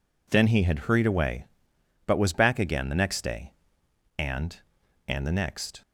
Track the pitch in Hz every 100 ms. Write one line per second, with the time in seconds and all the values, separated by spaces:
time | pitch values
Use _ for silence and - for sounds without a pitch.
0 | _ _ _ 107 110 113 90 73 - 117
1 | 113 92 69 60 - _ _ _ _ _
2 | - 92 98 85 113 127 90 71 65 78
3 | 95 - 64 58 67 _ _ _ _ _
4 | _ - 71 65 85 - _ _ _ _
5 | - 67 69 92 85 - - - _